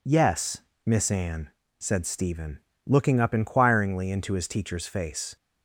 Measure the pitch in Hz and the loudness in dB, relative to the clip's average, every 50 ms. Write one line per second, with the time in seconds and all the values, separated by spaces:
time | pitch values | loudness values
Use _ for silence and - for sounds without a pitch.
0 | _ 131 147 165 156 104 82 - - - - - _ _ _ _ _ 113 113 107 | _ 2 4 4 4 4 2 0 -6 -8 -8 -12 _ _ _ _ _ 2 2 2
1 | - - 104 95 90 85 82 80 78 - _ _ _ _ _ _ - - 107 92 | 2 0 -2 -2 -2 -4 -4 -6 -8 -10 _ _ _ _ _ _ -4 -2 -2 -2
2 | 85 - - - 95 90 82 80 80 76 71 - _ _ _ _ _ - 127 143 | -2 -4 -4 -4 -4 -4 -4 -6 -8 -10 -10 -12 _ _ _ _ _ 2 2 4
3 | - 151 135 120 117 113 - 110 107 - - 135 123 123 117 107 101 98 95 92 | 4 4 2 4 2 2 2 0 -2 0 2 4 4 6 4 4 2 0 -2 -4
4 | 92 92 98 98 - - 98 92 85 - - 110 92 - 87 87 - - - 101 | -4 -2 -4 -4 -2 -2 -4 -4 -4 -4 -4 -6 -4 -4 -6 -8 -8 -6 -6 -6
5 | 87 78 - - - - - _ _ _ _ _ | -6 -6 -6 -10 -10 -10 -14 _ _ _ _ _